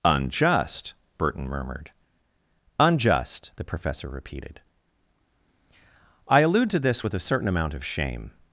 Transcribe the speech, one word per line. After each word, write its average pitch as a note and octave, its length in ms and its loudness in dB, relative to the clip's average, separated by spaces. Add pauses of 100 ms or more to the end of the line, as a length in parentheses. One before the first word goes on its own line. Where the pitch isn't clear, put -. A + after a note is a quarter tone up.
"Unjust?" D#2 920 0 (240)
Burton C#2+ 280 -2
murmured. C2+ 440 -8 (880)
"Unjust," A#2 760 2
the - 60 -8
professor D#2 460 -6
repeated. - 520 -12 (1700)
"I C#3 120 8
allude G3 320 4
to D#3+ 80 2
this C3 260 0
with G2+ 100 -2
a F#2+ 60 -2
certain A#2+ 300 0
amount E2 240 0
of C#2 100 -10
shame. B1 480 -4 (220)